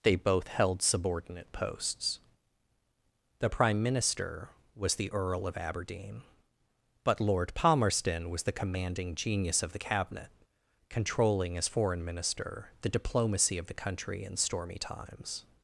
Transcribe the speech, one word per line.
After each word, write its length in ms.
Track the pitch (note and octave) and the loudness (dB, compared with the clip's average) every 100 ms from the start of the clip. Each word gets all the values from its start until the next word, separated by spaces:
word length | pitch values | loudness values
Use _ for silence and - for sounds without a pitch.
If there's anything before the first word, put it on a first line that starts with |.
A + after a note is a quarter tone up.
They 120 | A2+ | 4
both 320 | F#2 G#2 F#2+ - | 4 4 2 0
held 340 | - G2 F#2 | 2 2 4
subordinate 680 | - F2+ F#2 E2+ - F2 - | 2 2 0 -2 -6 -14 -12
posts. 680 | - F#2 - - - - - _ _ _ _ _ _ _ _ _ _ _ _ | -4 -4 -4 -6 -4 -6 -6 _ _ _ _ _ _ _ _ _ _ _ _
The 100 | A2+ | -2
prime 360 | - A#2 G#2 | 4 4 4
minister 680 | A#2 C3 - - F#2 E2 - - _ | 2 2 0 -2 -6 -8 -12 -16 _
was 200 | - G2 | -4 -2
the 160 | - G2 | 0 -2
Earl 360 | G2+ F#2 F2+ F#2 | -2 -2 -2 -2
of 100 | - | -4
Aberdeen; 680 | E2 E2 F2+ F#2 G2+ A2 - _ _ _ _ _ _ _ | -6 -6 -8 -10 -10 -14 -16 _ _ _ _ _ _ _
but 160 | - G#2+ | 0 4
Lord 320 | G#2 F#2 F2 | 4 4 2
Palmerston 760 | - E3+ D3+ G#2 - F#2+ E2 E2+ | 4 6 6 4 2 0 -2 -4
was 140 | E2+ | -2
the 80 | - | -4
commanding 600 | - G2 F#2 F2+ F#2 F2+ | -2 -2 -2 -2 -4 -4
genius 480 | D#2+ A#2 G2+ F2 - | -4 -2 0 2 0
of 100 | E2 | -2
the 60 | - | -6
cabinet, 520 | - G#2 F#2 - - _ _ _ _ _ _ | 0 0 0 -6 -14 _ _ _ _ _ _
controlling 680 | A#2 G#2 - A2 G2+ F2+ F2 | -2 0 4 4 4 0 -2
as 120 | - | -2
foreign 360 | A#2 G2+ F2 | 2 2 0
minister 680 | E2+ E2+ E2 - - - - - | -2 -4 -4 -4 -6 -8 -14 -4
the 80 | A2 | -2
diplomacy 680 | A2+ - B2 A2+ G2 - F2+ | 0 0 2 2 4 2 0
of 100 | E2+ | -6
the 60 | |
country 500 | - G2+ F2+ - F#2 | -6 -6 -6 -6 -8
in 120 | G2 - | -6 -4
stormy 420 | - F2+ F2 F2+ | -2 -2 -6 -8
times. 680 | - - - - - - - _ | -8 -8 -10 -14 -10 -12 -12 _